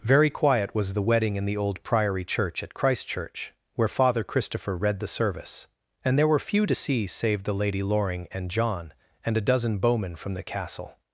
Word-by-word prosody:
Very 145 +6 +6
quiet 130 -9 +2
was 100 -3 0
the 105 - 0
wedding 110 0 +2
in 100 0 -3
the 100 +1 -2
old 100 -2 -3
priory 100 -5 +1
church - - -1
at - - -12
Christchurch, - - -2 0.2
where 115 - +3
Father 125 0 +2
Christopher 95 - -2
read 105 +2 0
the - - -4
service, - - -1 0.4
and 130 +1 +2
there 150 +1 +5
were 155 -1 +4
few 210 0 +1
to - - +1
see 125 -8 +3
save 105 +2 +1
the 105 - -1
Lady 100 -1 -1
Loring 100 -3 -1
and 90 -1 -6
John, 95 -7 -2 0.3
and 115 -1 0
a 110 - +2
dozen 120 -3 +2
bowmen 100 -5 +1
from 95 +4 -7
the 95 +1 -7
castle. - - -5
105 Hz, 200 wpm, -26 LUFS, 100-120 Hz, 0.4 s, Very